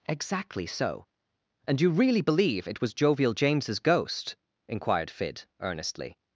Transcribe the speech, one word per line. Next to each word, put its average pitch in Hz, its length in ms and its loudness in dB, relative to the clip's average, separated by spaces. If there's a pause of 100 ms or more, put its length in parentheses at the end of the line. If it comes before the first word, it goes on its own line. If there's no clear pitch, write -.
Exactly 156 560 -6
so.' 82 400 -4 (600)
'And 135 120 2
you 175 120 6
really 226 300 4
believe 151 460 2
it 95 140 -6
was 113 140 -2
Jovial 139 380 4
James's 143 460 0
ghost,' - 560 0 (320)
inquired 95 440 -2
Fid, - 320 -6 (160)
earnestly. 78 580 -8 (180)